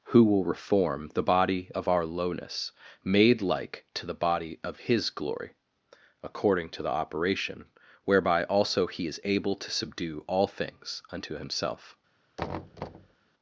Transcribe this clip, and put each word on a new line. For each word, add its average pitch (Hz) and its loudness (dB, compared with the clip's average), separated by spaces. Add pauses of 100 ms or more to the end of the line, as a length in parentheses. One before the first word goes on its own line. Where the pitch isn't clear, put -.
Who 117 8
will 104 4
reform 82 0
the 90 -2
body 92 2
of 92 -2
our 87 2
lowness, 87 -6 (320)
made 107 6
like 73 -4 (100)
to - -8
the 85 -6
body 85 -2
of - -8
his 113 0
glory, - -6 (720)
according 90 0
to - -12
the 76 -2
operation 78 -4 (400)
whereby 90 4
also 101 2
he - -8
is 76 -6
able 98 0
to - -12
subdue 78 -6
all 95 2
things - -10
unto 85 -10
himself. - -8 (1500)